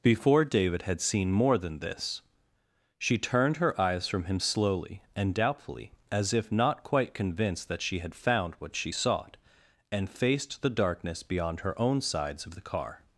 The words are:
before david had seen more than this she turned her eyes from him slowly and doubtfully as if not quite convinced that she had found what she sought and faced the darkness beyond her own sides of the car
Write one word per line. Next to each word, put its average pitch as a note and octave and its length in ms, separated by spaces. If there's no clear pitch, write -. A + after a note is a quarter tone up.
before C#3 420
david F#2 400
had F2+ 160
seen F#2+ 320
more A#2+ 260
than E2 220
this - 420
she - 200
turned C3 400
her E3 240
eyes F2+ 260
from F2+ 180
him F#2+ 140
slowly G2+ 640
and G2 180
doubtfully G#2+ 580
as G2+ 220
if A2+ 180
not A#2+ 320
quite - 300
convinced F#2+ 540
that F2 140
she - 180
had E2+ 140
found G2 420
what - 200
she - 160
sought - 480
and G2 180
faced - 540
the C#3 60
darkness F2 540
beyond E2 380
her F#2+ 220
own C3 200
sides D2+ 460
of E2+ 100
the F2+ 60
car C#2 440